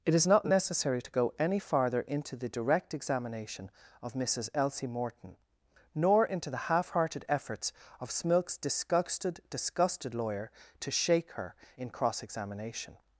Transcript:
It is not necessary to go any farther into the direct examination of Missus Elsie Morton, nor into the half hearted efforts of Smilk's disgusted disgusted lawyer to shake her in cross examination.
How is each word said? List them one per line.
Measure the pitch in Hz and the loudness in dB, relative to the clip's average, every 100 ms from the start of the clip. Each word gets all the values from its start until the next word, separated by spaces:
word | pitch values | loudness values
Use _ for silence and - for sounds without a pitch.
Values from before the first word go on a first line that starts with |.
It | - | 4
is | 160 | 4
not | 170 208 - | 6 6 6
necessary | 190 - 175 143 123 | 2 2 -2 0 0
to | - | 0
go | 127 120 - | 2 2 2
any | 160 196 | 0 0
farther | - 143 127 120 | 2 2 4 0
into | - 143 - 120 | 0 -4 -4 -6
the | 123 | -6
direct | 120 117 170 _ | -2 2 2 _
examination | 151 - 131 120 113 107 - 98 _ - _ | -8 -2 -2 -2 -8 -8 -12 -12 _ -20 _
of | 117 | -8
Missus | 131 127 123 110 | -4 -2 -2 -2
Elsie | 147 139 - 131 | 0 0 0 -6
Morton, | 120 120 _ 92 - _ _ _ _ _ | -4 -6 _ -20 -20 _ _ _ _ _
nor | 156 180 208 | 0 4 6
into | 226 180 151 | 4 0 -4
the | 123 - | -6 2
half | 165 - | 2 2
hearted | 175 165 - - | 0 0 -2 -2
efforts | 147 - 107 - - - - | -2 0 -6 -6 -10 -20 -12
of | 127 | -8
Smilk's | - 170 175 175 - | -4 2 2 2 -6
disgusted | 143 - - 175 180 - 185 170 _ | -4 -4 2 0 2 -4 -4 -6 _
disgusted | - - - 180 - 123 | -6 -4 2 0 0 -6
lawyer | 117 113 101 110 - - _ | -4 -2 -4 -8 -14 -20 _
to | - | -4
shake | - - 170 - | -2 2 2 0
her | - 90 - - - | -8 -10 -10 -20 -12
in | 123 | -12
cross | - 120 - | -2 -2 -2
examination. | 107 113 101 101 113 - - - _ | -8 -8 -6 -6 -8 -8 -12 -16 _